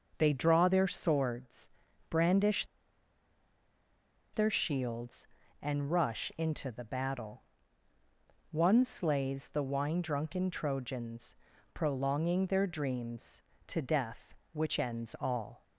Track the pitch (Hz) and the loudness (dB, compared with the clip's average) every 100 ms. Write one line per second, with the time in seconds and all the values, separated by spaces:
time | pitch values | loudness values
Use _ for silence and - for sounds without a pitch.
0 | _ - 156 135 165 165 180 190 190 - | _ 2 2 4 4 6 6 4 2 0
1 | - 147 127 120 127 - - _ _ _ | 2 2 2 -2 -8 -16 -18 _ _ _
2 | _ 160 170 196 208 202 - _ _ _ | _ 2 4 4 4 0 -6 _ _ _
3 | _ _ _ _ _ _ _ _ _ _ | _ _ _ _ _ _ _ _ _ _
4 | _ _ _ - 214 - - 139 123 117 | _ _ _ 0 0 0 0 0 0 -4
5 | 120 - - - _ - 147 143 143 175 | -8 -12 -16 -20 _ -8 -2 -2 0 0
6 | 131 117 - - 160 151 131 113 113 127 | 0 -2 -8 -2 -2 -2 -6 -8 -6 -4
7 | 131 135 110 113 _ _ _ _ _ _ | -2 -4 -8 -12 _ _ _ _ _ _
8 | _ _ _ _ _ 151 170 233 254 - | _ _ _ _ _ 0 4 4 4 0
9 | 165 143 135 135 - 147 135 139 143 170 | 0 2 0 -4 -4 -2 0 0 0 -2
10 | 170 147 156 185 185 - 151 139 127 127 | 0 -2 -2 -2 -2 -2 -2 -2 -4 -6
11 | 117 117 - - - - _ - 156 135 | -6 -10 -14 -20 -20 -20 _ -2 -2 0
12 | 135 147 165 180 190 190 196 156 143 127 | 0 0 2 0 2 0 0 -2 -2 -2
13 | 117 117 - - _ _ - 170 131 151 | -4 -8 -10 -12 _ _ -6 -4 0 0
14 | 117 - - - _ 151 156 - 127 117 | 0 -8 -18 -20 _ -4 -2 0 -2 -4
15 | 117 - 131 123 107 113 _ | -6 -4 -2 -2 -4 -14 _